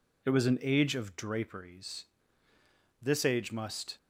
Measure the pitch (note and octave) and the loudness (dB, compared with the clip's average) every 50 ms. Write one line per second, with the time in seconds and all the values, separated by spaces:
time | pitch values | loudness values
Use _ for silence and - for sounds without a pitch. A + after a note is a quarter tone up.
0 | _ _ _ _ _ C3 C3+ C3 A#2+ B2 B2+ A#2+ - C3+ C#3 C#3+ D3 C#3 C3+ C3 | _ _ _ _ _ 2 4 4 4 4 2 2 2 2 4 4 4 2 0 -4
1 | A2 G2 F#2 - - G#2 A2 A2+ A2 - - F#2+ F2+ F2+ F2 F#2 G2 - - - | -6 -8 -10 -10 -6 -4 -2 -2 -4 -4 -8 -16 -14 -16 -18 -16 -14 -12 -12 -12
2 | - _ _ _ _ _ _ _ _ _ _ _ _ _ _ _ _ _ _ _ | -14 _ _ _ _ _ _ _ _ _ _ _ _ _ _ _ _ _ _ _
3 | A2+ C3 D3 C#3+ - C#3 B2 A#2+ G#2+ - A#2 A2+ A2 G#2+ - - - - - _ | -2 0 0 2 2 2 2 2 0 -2 -6 -6 -6 -6 -8 -10 -10 -12 -14 _
4 | _ | _